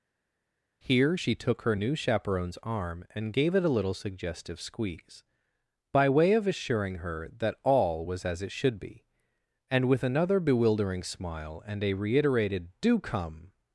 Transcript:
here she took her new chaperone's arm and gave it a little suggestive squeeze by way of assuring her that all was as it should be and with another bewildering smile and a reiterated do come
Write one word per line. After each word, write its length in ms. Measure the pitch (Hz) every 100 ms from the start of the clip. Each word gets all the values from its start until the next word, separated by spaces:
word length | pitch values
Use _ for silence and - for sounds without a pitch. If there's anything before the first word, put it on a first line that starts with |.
| _ _ _ _ _ _ _ _
here 320 | - 127 139
she 200 | 180 -
took 280 | - - 113
her 140 | 117
new 220 | 101 107
chaperone's 640 | 156 - 107 - 92 90 -
arm 400 | 113 110 87 85 92
and 180 | 107 110
gave 220 | 107 156
it 100 | 190
a 100 | 175
little 200 | 117 95
suggestive 680 | 95 107 92 87 80 - 82
squeeze 640 | - - 104 80 _ - _ _ _ _ _ _ _
by 160 | 139 139
way 260 | 139 175
of 140 | 220 196
assuring 500 | - - 113 98 92
her 320 | 87 80 80
that 280 | 117 110 -
all 420 | 131 139 92 80
was 220 | 85 90 90
as 160 | 87
it 100 | 95
should 260 | - 135 104
be 280 | 92 - _ _ _ _ _ _ _
and 180 | 131 127
with 160 | 135
another 380 | 131 135 175 196
bewildering 600 | 160 123 117 107 98 92
smile 640 | 90 - 90 80 78 80 104
and 160 | 104
a 120 | 101
reiterated 800 | 95 104 131 147 123 104 95 87 _
do 180 | 226 233
come 540 | - 107 82 80 80 _ _